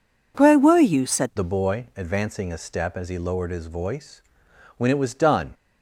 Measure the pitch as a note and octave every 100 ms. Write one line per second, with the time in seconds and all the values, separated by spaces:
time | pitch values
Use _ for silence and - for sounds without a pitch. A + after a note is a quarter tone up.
0 | _ _ _ - D4 D4+ D4 F4 B3+ C#3+
1 | B2+ - C3 - F2 G2 F#2+ G#2+ B2 -
2 | E2+ G2+ G#2+ - F#2 E2 - - E2+ F#2+
3 | F2+ F2+ F2 F2+ F2 F2 D#2+ E2+ F2+ C#3+
4 | - - _ _ _ _ - _ B2 C#3+
5 | C3 - D#3 A2+ C#2+ - _ _